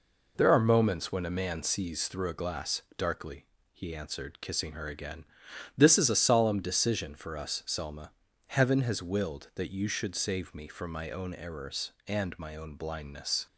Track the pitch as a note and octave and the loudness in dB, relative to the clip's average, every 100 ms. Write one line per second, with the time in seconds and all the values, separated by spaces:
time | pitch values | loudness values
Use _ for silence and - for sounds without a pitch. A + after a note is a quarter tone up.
0 | _ _ _ - - D3 A2+ A2+ A2 E2 | _ _ _ 2 6 8 8 8 6 2
1 | - F#2+ E2+ F2+ F#2 E2 - - F2+ D#2 | -2 -2 0 0 -2 -2 -2 -2 -2 -4
2 | - F#2 F2+ E2+ F2 D#2 - - _ - | -6 -2 -4 -2 -4 -4 -4 -4 _ -4
3 | F2+ - D#2+ C#2 _ _ _ _ F2+ D#2+ | -2 -2 -8 -10 _ _ _ _ -6 -6
4 | D#2 - C#2+ - - - D#2+ D2+ D2+ D2 | -8 -8 -8 -10 -6 -4 -6 -8 -8 -8
5 | D2 E2 - _ - - - - D3+ - | -10 -10 -14 _ -16 -14 -12 8 8 8
6 | C3 G#2 - A#2 A2+ G2+ F2+ - A#2 A2 | 4 2 6 6 6 2 -2 0 0 0
7 | D#2+ C#2+ E2 D#2 D2+ - - - D#2 D2+ | -4 -10 -10 -8 -6 -8 -6 -6 -6 -8
8 | D2 _ _ _ _ - B2+ C3+ A#2+ G2 | -14 _ _ _ _ 0 4 4 2 -2
9 | F2 G2+ F2+ C#2+ - - E2+ F#2+ G#2 - | -2 0 0 -6 -12 -6 -6 -2 -2 -2
10 | G#2 - - F#2+ F2 F2+ D2+ - F2 D#2+ | -4 -4 -2 -4 -4 -10 -12 -10 -8 -6
11 | D#2+ D#2 F#2 E2+ E2+ D#2 C#2 - - _ | -6 -6 -6 -8 -8 -8 -8 -8 -10 _
12 | - G#2 F#2+ - D#2 D#2 D#2 D2 D#2+ D#2+ | -6 -2 -2 -6 -10 -8 -10 -8 -6 -6
13 | D2 C#2 - - - | -8 -10 -4 -4 -4